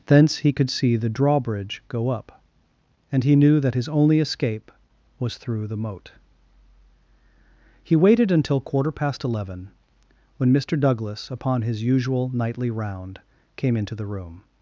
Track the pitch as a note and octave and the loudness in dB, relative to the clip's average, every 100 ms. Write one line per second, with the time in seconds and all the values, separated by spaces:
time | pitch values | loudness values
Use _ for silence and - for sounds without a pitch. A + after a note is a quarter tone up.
0 | - D3 D3+ - D3 C3+ C3+ - B2+ A#2 | 6 6 6 4 0 0 -2 0 0 2
1 | A#2 A2 C#3+ D3 A#2+ G#2 G2 - _ A#2+ | -2 0 2 2 -2 -6 -8 -12 _ -4
2 | A#2+ A#2 - - _ _ _ _ _ _ | -4 -4 -10 -20 _ _ _ _ _ _
3 | _ C3+ B2 C#3+ D3 D3+ C3+ B2 B2 D3 | _ 0 4 6 6 4 2 -2 -2 2
4 | D3+ D#3 D3+ - B2+ A2 - _ _ _ | 4 4 0 -2 -4 -4 -12 _ _ _
5 | _ _ A#2+ - - A2 G#2+ A2 A2 F#2+ | _ _ -6 -6 -6 -6 -4 -6 -6 -10
6 | - - _ _ _ _ _ _ _ _ | -18 -20 _ _ _ _ _ _ _ _
7 | _ _ _ _ _ _ _ _ - E3 | _ _ _ _ _ _ _ _ 0 4
8 | F#3+ A#3 A3 E3 - C#3 - C3+ C#3+ - | 6 4 4 2 2 -2 0 -2 -2 -4
9 | D3 - B2+ A2 F#2+ F#2 F#2+ _ _ _ | -6 -4 -4 -4 -6 -10 -14 _ _ _
10 | _ _ _ _ B2+ C3+ - D#3 C#3 A#2 | _ _ _ _ 2 2 0 0 0 0
11 | G#2+ G#2+ - B2 C3+ B2+ A2+ G#2+ A#2 C3 | -6 -10 -12 -6 -2 -2 -2 -2 0 0
12 | B2+ C3 B2+ A#2+ A#2 A#2+ B2 A2 G#2+ F#2+ | 0 -2 -2 -2 -4 -4 -4 -4 -6 -8
13 | F#2 F#2+ _ _ _ - C3+ A#2 G#2 A2 | -12 -16 _ _ _ -4 -2 0 -2 -6
14 | G#2 G2+ F2 F2 _ _ | -8 -8 -10 -16 _ _